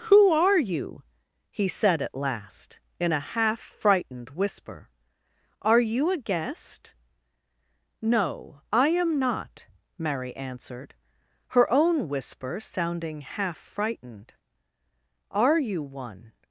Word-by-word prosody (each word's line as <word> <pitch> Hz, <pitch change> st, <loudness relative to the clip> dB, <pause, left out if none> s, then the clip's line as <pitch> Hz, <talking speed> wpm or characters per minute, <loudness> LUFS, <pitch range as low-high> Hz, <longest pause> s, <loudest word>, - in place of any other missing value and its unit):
"Who 405 Hz, -2 st, +9 dB
are 360 Hz, +5 st, +5 dB
you?" 200 Hz, -, -2 dB, 0.5 s
he 205 Hz, -3 st, -1 dB
said 180 Hz, -3 st, +2 dB
at -, -, -5 dB
last 120 Hz, -8 st, -6 dB, 0.2 s
in 175 Hz, -1 st, +1 dB
a 155 Hz, -, +2 dB
half 220 Hz, +8 st, 0 dB
frightened 130 Hz, -, 0 dB
whisper. 195 Hz, +7 st, -5 dB, 0.7 s
"Are 225 Hz, +2 st, +6 dB
you 245 Hz, +7 st, +1 dB
a 375 Hz, -, +1 dB
guest?" 185 Hz, -, -5 dB, 1.1 s
"No, 210 Hz, -10 st, -1 dB
I 255 Hz, +6 st, +5 dB
am 335 Hz, -3 st, +1 dB
not," 255 Hz, -2 st, -3 dB, 0.3 s
Mary 140 Hz, -7 st, -4 dB
answered, 130 Hz, 0 st, -10 dB, 0.5 s
her 245 Hz, -1 st, +5 dB
own 300 Hz, -, +3 dB
whisper 135 Hz, +3 st, -5 dB
sounding 170 Hz, -6 st, -4 dB
half 180 Hz, +4 st, -4 dB
frightened. 125 Hz, -, -6 dB, 1.0 s
"Are 255 Hz, +11 st, +4 dB
you 205 Hz, -, -2 dB
one?" 120 Hz, -6 st, -12 dB
190 Hz, 115 wpm, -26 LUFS, -, 1.1 s, Who